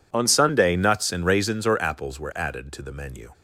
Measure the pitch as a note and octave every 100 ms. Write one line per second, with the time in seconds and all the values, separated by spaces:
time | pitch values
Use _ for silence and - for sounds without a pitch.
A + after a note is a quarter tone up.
0 | _ A#2 A#2+ - D3 C#3 F2+ F2 G2+ G#2+
1 | - F2+ F2 G2+ G2+ A2 A2 A2 D#2+ D2
2 | C#2+ C#2+ D2 - D#2 B1+ C2 - C#2 C#2
3 | C#2 B1 A#1 -